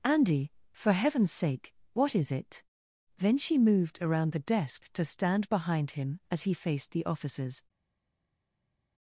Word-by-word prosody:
"Andy, 180 - +3 0.2
for 215 - +2
heaven's 220 - +2
sake, 145 -7 -1 0.2
what 275 +2 +1
is 150 -8 +1
it?" 130 - -6 0.5
Then 205 +7 +3
she 305 +2 +2
moved 195 -8 +4
around 160 -1 +1
the 160 - -3
desk 155 - -2
to 175 - -1
stand 190 +6 +1
behind 165 -8 -1
him 140 +2 -6
as 170 -3 0
he 190 - 0
faced 150 -5 -3
the 165 -1 -3
officers. 140 -4 -4
170 Hz, 145 wpm, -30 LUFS, 150-210 Hz, 0.5 s, moved